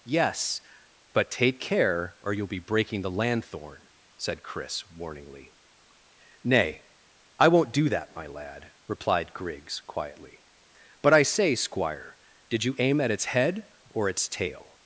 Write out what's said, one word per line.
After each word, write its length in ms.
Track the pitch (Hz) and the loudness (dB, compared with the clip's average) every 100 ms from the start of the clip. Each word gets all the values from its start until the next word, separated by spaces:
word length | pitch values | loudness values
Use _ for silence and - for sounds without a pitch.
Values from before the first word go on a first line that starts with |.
"Yes, 580 | 117 156 139 - - - - - - _ _ | -2 0 0 0 -6 -6 -10 -20 -20 _ _
but 160 | 113 101 | 0 0
take 300 | - 127 127 | 2 2 2
care, 580 | - 196 110 85 87 - | -2 2 2 0 -4 -8
or 120 | 101 | -4
you'll 140 | 104 101 | -4 -4
be 120 | 95 | -6
breaking 420 | 85 110 107 104 | 0 0 2 -2
the 100 | 95 | -2
lanthorn," 800 | 92 117 120 - 82 73 71 - _ _ - | 0 0 0 -4 -12 -12 -18 -20 _ _ -10
said 260 | - 80 | -8 -8
Chris 460 | - 82 67 - - | -8 -10 -8 -10 -12
warningly. 680 | 85 82 73 69 69 67 _ _ _ _ _ _ _ - - | -12 -12 -12 -16 -18 -20 _ _ _ _ _ _ _ -20 -8
"Nay, 420 | 120 127 85 - - _ _ _ _ - | 2 4 4 -4 -20 _ _ _ _ 4
I 100 | 156 | 6
won't 260 | 170 131 | 6 4
do 160 | 139 151 | 2 2
that, 260 | 92 78 | 0 -4
my 120 | 85 76 | -12 -12
lad," 440 | 71 71 71 76 _ - | -12 -12 -14 -18 _ -10
replied 460 | 104 - 90 82 | -4 0 0 0
Griggs 480 | - 90 71 71 - | -8 -8 -10 -10 -12
quietly. 600 | - - 73 76 67 - _ _ _ - - - | -8 -8 -8 -12 -20 -20 _ _ _ -20 -20 0
"But 120 | 143 | 6
I 100 | 151 | 6
say, 320 | 139 - 190 | 6 2 2
squire, 600 | 117 - 98 82 73 - - _ _ _ | 2 -2 -2 -4 -4 -14 -20 _ _ _
did 140 | 113 | -2
you 120 | 117 135 | -2 0
aim 220 | 131 147 | 2 2
at 100 | 123 | 0
its 140 | 104 | -2
head 460 | - 127 139 190 - _ - | 0 2 2 -2 -12 _ -8
or 200 | 117 98 | -2 -2
its 180 | 92 - | -2 -6
tail?" 520 | - 90 65 - - | -4 -4 -6 -18 -20